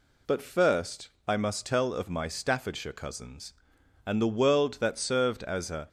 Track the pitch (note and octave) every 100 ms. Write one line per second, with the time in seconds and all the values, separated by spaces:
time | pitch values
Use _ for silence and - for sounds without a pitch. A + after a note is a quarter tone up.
0 | _ _ - C#3+ - F3 F3 F2+ F2+ -
1 | - _ - G#2 G#2 - - B2+ B2+ -
2 | G2 E2 D#2+ - - B2+ - - D2+ -
3 | C#2+ - B1 C2+ - _ _ _ _ _
4 | - G#2 A2+ G#2+ C3+ C#3+ C#3+ - A2+ -
5 | - B2+ B2+ G#2+ C2 F#2 E2+ D#2+ D2